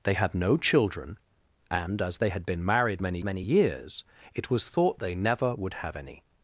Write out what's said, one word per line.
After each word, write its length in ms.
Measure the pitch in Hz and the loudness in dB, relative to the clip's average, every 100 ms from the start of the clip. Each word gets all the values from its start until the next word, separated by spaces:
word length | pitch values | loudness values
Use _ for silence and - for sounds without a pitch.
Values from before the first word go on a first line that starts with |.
They 100 | - | 2
had 200 | 98 95 | 2 2
no 240 | 92 90 151 | 2 2 2
children, 600 | - 151 104 85 73 - _ _ _ _ _ | 4 4 2 -2 -12 -14 _ _ _ _ _
and, 320 | 87 87 101 | -4 -2 -2
as 160 | 90 - | -2 0
they 120 | 107 | 0
had 160 | 90 | 0
been 200 | 82 87 | -4 -2
married 360 | 90 117 120 92 | 2 2 2 0
many 180 | 92 90 | -4 -2
many 160 | 98 95 | -4 -4
years, 640 | 92 185 143 65 65 - - - - | 2 2 2 0 -8 -10 -12 -20 -10
it 160 | - - | -8 -2
was 180 | 123 - | -2 0
thought 300 | - 180 - | 2 0 0
they 160 | 95 | -4
never 400 | 90 107 120 127 | 0 0 2 0
would 200 | 117 95 | -2 -6
have 220 | - 85 80 | -6 -8 -8
any. 280 | 69 76 _ _ | -14 -18 _ _